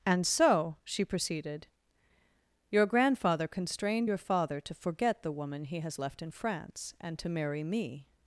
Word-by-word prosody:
"And 180 -2 +3
so," 165 - +5
she 200 - -1
proceeded, 155 -5 -3 1.0
"your 210 0 +6
grandfather 205 -9 +4
constrained 205 +6 -1
your 205 -3 +1
father 165 -7 0
to 170 - -10
forget 180 +7 -1
the 160 - -3
woman 145 0 -7
he 165 +4 -6
has 160 -3 -6
left 140 +3 -6
in 160 -1 -8
France, 205 -4 -6
and 165 -2 -8
to 175 - -5
marry 150 -2 -2
me. 165 - -4
170 Hz, 160 wpm, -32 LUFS, 150-205 Hz, 1.0 s, your